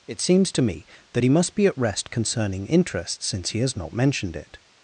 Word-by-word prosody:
It - - -11
seems 185 0 +4
to - - +1
me 90 - -2 0.3
that 120 - 0
he 125 - +4
must 170 +6 +3
be 205 -2 +4
at 185 - +2
rest 115 -7 -2
concerning 105 -4 -2
interest, 175 - 0
since 90 -6 -2
he 110 - -4
has 130 0 -1
not - - -9
mentioned 120 - 0
it. - - -14
125 Hz, 225 wpm, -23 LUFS, 105-165 Hz, 0.3 s, seems